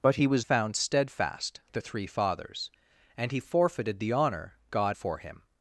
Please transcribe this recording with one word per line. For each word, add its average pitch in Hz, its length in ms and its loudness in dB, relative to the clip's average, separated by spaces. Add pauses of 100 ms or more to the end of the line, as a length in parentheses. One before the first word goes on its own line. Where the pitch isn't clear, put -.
But 135 140 6
he 143 120 4
was 135 180 2
found 110 340 0
steadfast - 840 -2 (120)
the 113 80 -4
three 101 260 -8
Fathers, 90 640 -4 (480)
and 120 140 -2
he 135 80 -2
forfeited 123 600 0
the 107 120 0
honor 113 420 0 (160)
God 101 260 0
for 82 220 -4
him. - 260 -14 (160)